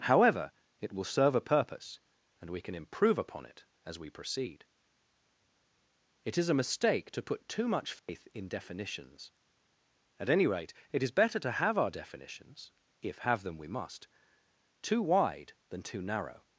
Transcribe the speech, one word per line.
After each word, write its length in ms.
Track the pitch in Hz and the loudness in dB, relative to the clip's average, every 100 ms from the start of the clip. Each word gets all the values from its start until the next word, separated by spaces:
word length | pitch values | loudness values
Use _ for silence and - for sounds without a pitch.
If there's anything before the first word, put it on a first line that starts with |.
However, 500 | - 139 233 110 73 _ _ _ | 6 8 8 4 -6 _ _ _
it 120 | 104 | -6
will 220 | 98 92 | -4 -2
serve 220 | - 139 | 4 6
a 60 | 127 | 4
purpose, 580 | - 151 - - - - _ _ _ _ | 2 2 2 -8 -14 -18 _ _ _ _
and 80 | 85 | -8
we 120 | 87 | -8
can 120 | - | -6
improve 460 | 87 76 - 220 151 | -10 -10 2 4 4
upon 260 | - 76 | -2 -10
it 200 | 62 - _ _ | -14 -20 _ _
as 140 | - 85 | -12 -10
we 100 | 78 | -12
proceed. 560 | - 82 - 131 73 - _ _ _ _ _ _ _ _ _ _ _ _ _ _ _ | -12 -8 -6 -6 -8 -20 _ _ _ _ _ _ _ _ _ _ _ _ _ _ _
It 140 | 120 165 | -2 0
is 100 | 170 | 4
a 60 | |
mistake 560 | 143 127 - 233 117 - | 2 2 2 2 2 -2
to 100 | - | -8
put 260 | - - - | -4 -6 -4
too 200 | - 240 | -2 0
much 260 | 175 - | 0 -2
faith 340 | - - 87 - | -10 -10 -12 -12
in 140 | 110 95 | -12 -8
definitions: 840 | 98 - 90 101 - 65 71 - _ _ _ _ _ _ _ _ _ | -8 -6 -8 -6 -8 -14 -20 -20 _ _ _ _ _ _ _ _ _
at 120 | 101 | 2
any 180 | 170 156 | 4 4
rate 240 | 90 82 - _ | 2 -4 -16 _
it 100 | 139 | -2
is 80 | 127 | 0
better 260 | 175 226 214 | 4 2 2
to 200 | 135 - | -4 0
have 180 | 180 214 | 0 2
our 120 | 107 | 0
definitions 800 | 85 76 67 67 - - - - _ _ _ | -2 -12 -14 -14 -16 -18 -20 -20 _ _ _
(if 160 | 104 - | -8 -4
have 240 | 120 113 | 0 0
them 140 | 95 80 | -2 -8
we 100 | 76 | -8
must) 400 | 117 90 - - _ _ _ _ _ _ _ | -8 -8 -12 -20 _ _ _ _ _ _ _
too 200 | - 233 | 0 0
wide 500 | 175 190 127 71 73 _ _ | 4 4 4 -2 -14 _ _
than 140 | 90 | -10
too 200 | - 104 | -6 -6
narrow. 420 | 92 107 71 60 _ | -2 -2 -4 -10 _